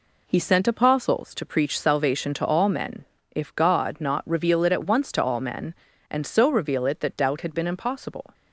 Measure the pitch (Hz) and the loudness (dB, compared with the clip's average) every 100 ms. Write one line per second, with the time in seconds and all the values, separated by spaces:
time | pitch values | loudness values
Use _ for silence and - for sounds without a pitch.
0 | _ _ _ 180 - 185 190 233 254 262 | _ _ _ -2 2 2 2 4 4 4
1 | - - - - - - 147 - 156 147 | 2 -2 -4 -12 -4 -2 0 0 2 2
2 | 147 131 143 143 143 156 202 170 - - | 2 0 -4 -2 0 2 2 0 -6 -10
3 | - _ _ - 156 - 165 165 127 151 | -18 _ _ -8 -6 0 2 2 -2 -4
4 | 147 139 - 165 170 170 170 180 160 233 | -2 -2 -2 -2 2 2 2 0 0 -2
5 | 285 - 127 120 127 - 156 - _ _ | 0 -2 0 -2 -4 -6 -10 -12 _ _
6 | _ 151 147 - 220 196 151 131 127 151 | _ -6 0 2 4 2 0 0 -2 -2
7 | 143 - 135 147 165 156 170 180 240 262 | -6 0 0 0 -4 -4 -4 -4 -6 -6
8 | - - - _ _ | -10 -12 -16 _ _